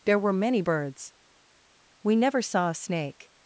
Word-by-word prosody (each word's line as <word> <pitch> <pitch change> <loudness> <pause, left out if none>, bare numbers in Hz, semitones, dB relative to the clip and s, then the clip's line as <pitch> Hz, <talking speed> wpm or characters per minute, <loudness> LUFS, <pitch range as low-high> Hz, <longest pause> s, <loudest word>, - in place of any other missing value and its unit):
There 205 0 +5
were 205 0 +1
many 215 +3 +2
birds. 150 -6 -3 0.9
We 215 +1 +3
never 260 +2 +3
saw 180 -4 +1
a 165 - -3
snake. 160 -4 -6
195 Hz, 155 wpm, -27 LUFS, 165-220 Hz, 0.9 s, There